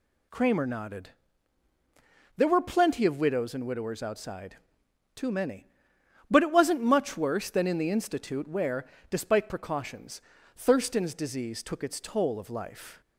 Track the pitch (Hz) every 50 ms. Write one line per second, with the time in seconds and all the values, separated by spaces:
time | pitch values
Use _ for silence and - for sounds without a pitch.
0 | _ _ _ _ _ _ - - 247 254 226 170 139 123 120 110 107 107 101 98
1 | 95 - _ _ _ _ _ _ _ _ _ _ _ _ _ _ _ _ _ _
2 | _ _ _ _ _ _ _ - 277 311 349 359 359 - - 349 359 339 - -
3 | 220 175 143 139 156 147 131 123 117 120 - 135 123 123 127 117 113 113 113 107
4 | 123 107 107 - - - 98 92 95 92 - - _ _ _ _ _ _ _ _
5 | _ _ _ - - 254 202 190 196 143 101 92 - _ _ _ _ _ _ _
6 | _ _ _ _ _ _ - 302 339 311 311 349 330 302 349 269 233 233 269 285
7 | 277 - - 170 156 135 147 202 - - - 190 180 180 175 165 156 160 196 226
8 | - - - 131 - - 135 135 151 151 160 202 175 135 123 131 139 - - -
9 | _ _ - 185 - _ 220 214 214 - - 160 - - 160 143 123 - - 110
10 | 120 - - - _ _ - - _ - _ - - - 254 262 240 - - 214
11 | 185 160 - - 156 131 123 135 120 113 113 - - - 156 - - 135 - -
12 | - - - 220 185 143 113 104 98 - 117 113 98 - - - - - - -
13 | _ _ _